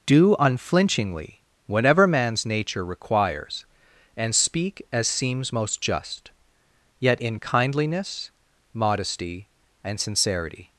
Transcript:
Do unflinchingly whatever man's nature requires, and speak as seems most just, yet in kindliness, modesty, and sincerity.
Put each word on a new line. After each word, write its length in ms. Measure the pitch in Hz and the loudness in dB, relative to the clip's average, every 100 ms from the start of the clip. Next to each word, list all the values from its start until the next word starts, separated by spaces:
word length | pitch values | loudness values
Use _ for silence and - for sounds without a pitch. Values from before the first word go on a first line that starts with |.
Do 300 | - 143 190 202 | 6 6 8 4
unflinchingly 1000 | 143 127 - 175 196 - 98 82 - _ _ _ - | 0 -2 0 2 2 0 -4 -6 -12 _ _ _ -4
whatever 400 | 104 127 160 196 | 2 4 6 6
man's 400 | 143 120 110 113 | 4 0 -4 -2
nature 380 | 107 104 - | -4 -2 -6
requires, 800 | 90 90 - 107 95 73 - - - _ _ _ _ - | -6 -8 0 2 2 -2 -10 -14 -16 _ _ _ _ -6
and 180 | 113 | -2
speak 480 | 110 - 165 185 - - | 0 0 -2 -4 -8 -4
as 160 | 120 113 | -2 -2
seems 460 | - 127 127 131 | -2 -2 -4 -4
most 300 | 117 107 - | -4 -4 -4
just, 500 | - 82 - - - _ _ _ _ _ _ _ | -2 -4 -6 -18 -18 _ _ _ _ _ _ _
yet 220 | 127 120 | 0 0
in 200 | 120 110 | -2 -6
kindliness, 920 | - 120 127 139 151 175 196 - - _ _ _ _ | 0 0 2 0 -2 -4 -6 -12 -14 _ _ _ _
modesty, 760 | 113 107 104 95 - 87 87 104 _ _ _ | -2 0 0 -2 -6 -8 -10 -14 _ _ _
and 160 | 98 104 | -10 -6
sincerity. 720 | - 104 107 90 82 - 95 | -4 0 0 0 -4 -10 -20